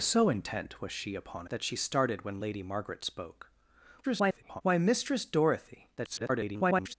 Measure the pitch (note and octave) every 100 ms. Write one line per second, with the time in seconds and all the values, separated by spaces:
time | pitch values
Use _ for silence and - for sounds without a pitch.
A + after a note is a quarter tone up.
0 | - A3+ A3 G#2+ - G#2+ - - F#2+ -
1 | G#2+ G2 - - F2 A#2 - A#2+ - C#3+
2 | B2+ G2+ G#2 G2 G#2+ G#2 F#2 G2+ G2+ -
3 | - - E2 - - _ _ _ - -
4 | C4+ A3+ G3 - - - F#3+ F3 F3 -
5 | - C4+ - D#3 D#3 C3 - - _ -
6 | A#2 - A#2+ B2 G#2 G#2 F#3 F#3 F#3